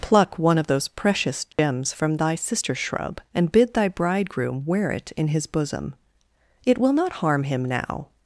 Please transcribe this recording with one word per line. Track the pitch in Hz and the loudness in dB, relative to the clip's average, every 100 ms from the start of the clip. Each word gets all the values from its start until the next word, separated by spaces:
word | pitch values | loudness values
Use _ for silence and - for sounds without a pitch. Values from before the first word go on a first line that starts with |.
Pluck | - 214 185 - | 6 4 4 2
one | 165 165 | 2 2
of | |
those | 151 139 - | 2 0 -2
precious | - 202 196 147 131 | -2 0 0 -2 -4
gems | - - 151 127 131 | -4 0 0 0 -4
from | - 156 156 | -2 -2 0
thy | 160 | 0
sister | 160 - 226 - | -2 -4 -4 -2
shrub | - - - - - _ | -4 -4 -4 -6 -10 _
and | 175 170 | 0 4
bid | 220 240 | 4 4
thy | 233 202 | 2 -2
bridegroom | 185 175 190 196 - 123 127 | 0 -2 0 -2 -2 -4 -4
wear | 147 190 180 | -2 0 0
it | - - | -4 -6
in | - 156 | -4 -2
his | 170 | -2
bosom. | - 160 143 69 73 - _ _ _ _ _ _ | -2 -4 -2 -6 -8 -12 _ _ _ _ _ _
It | - 247 | 0 4
will | 262 | 4
not | 285 359 - | 2 0 0
harm | 160 143 | 2 2
him | 139 131 | 0 -2
now. | 127 127 - - 143 _ | -2 -2 -4 -8 -10 _